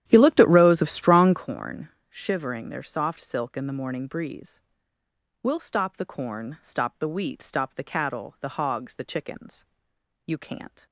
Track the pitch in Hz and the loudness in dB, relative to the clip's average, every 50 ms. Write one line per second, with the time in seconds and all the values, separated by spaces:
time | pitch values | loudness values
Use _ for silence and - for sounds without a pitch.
0 | _ _ - 226 254 320 - - - - 170 175 170 175 170 - 160 - - - | _ _ 6 8 8 8 8 6 6 8 8 8 8 8 6 4 0 -4 -4 0
1 | - - 170 175 180 190 175 - - - 110 55 52 60 - - 156 - _ _ | 4 6 6 6 6 4 2 0 -4 -10 -10 -10 -10 -12 -12 -14 -16 -18 _ _
2 | _ _ _ - - - 196 175 151 127 123 113 113 - - 131 143 - - 160 | _ _ _ -10 -6 -6 -6 -4 -6 -8 -8 -8 -10 -12 -12 -12 -14 -8 -6 -4
3 | 147 160 170 - - - - 127 117 123 _ 135 135 139 135 135 131 131 127 127 | -4 -4 -6 -8 -14 -8 -6 -6 -6 -6 _ -10 -8 -8 -8 -8 -8 -8 -8 -8
4 | 131 135 - 170 165 135 - - - - _ _ _ _ _ _ _ _ _ _ | -10 -8 -8 -8 -8 -8 -10 -14 -18 -20 _ _ _ _ _ _ _ _ _ _
5 | _ _ _ _ _ _ _ _ - 247 302 330 - - - 214 190 190 _ _ | _ _ _ _ _ _ _ _ -4 -4 -4 -4 -8 -6 -4 -4 -4 -4 _ _
6 | 190 - - - 131 120 107 110 113 120 156 _ _ - - - 123 120 _ _ | -12 -10 -8 -10 -8 -8 -8 -10 -10 -12 -14 _ _ -10 -6 -4 -4 -4 _ _
7 | 156 151 160 190 196 139 - _ - - - 143 131 - _ - 135 - - 165 | -8 -6 -6 -6 -6 -8 -8 _ -18 -8 -6 -6 -6 -6 _ -14 -14 -8 -6 -4
8 | 151 139 - 113 101 - _ _ - 139 - - 151 139 123 113 123 120 - - | -4 -4 -6 -8 -12 -14 _ _ -12 -10 -6 -4 -4 -4 -4 -6 -8 -12 -14 -14
9 | 127 - - 156 _ - - - - - - - _ _ _ _ _ _ _ _ | -14 -10 -10 -10 _ -10 -16 -16 -18 -20 -20 -20 _ _ _ _ _ _ _ _
10 | _ _ _ _ _ - 160 147 - - - - - - _ _ _ _ | _ _ _ _ _ -10 -10 -10 -8 -14 -14 -14 -14 -18 _ _ _ _